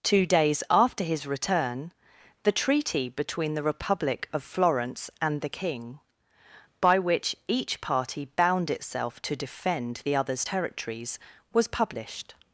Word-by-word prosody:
Two 200 -3 +5
days 155 -5 +4
after 235 -4 +5
his 160 -5 -3
return, 140 0 -1 0.5
the 210 - +6
treaty 275 - +1
between 150 +4 -3
the 150 -1 -3
republic 150 -2 -1
of 155 -3 -2
Florence 135 -8 0
and 150 -2 0
the 150 - -3
king, 135 -7 -6 0.8
by 180 0 +7
which 175 -2 +1
each 255 0 -1
party 130 +1 -2
bound 175 -2 +3
itself 120 -2 -5
to 150 - -3
defend 130 -3 -4
the 145 - +1
other's 130 -2 0
territories, 120 - -4 0.3
was 230 0 +4
published. 170 - -4
150 Hz, 135 wpm, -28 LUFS, 130-185 Hz, 0.8 s, by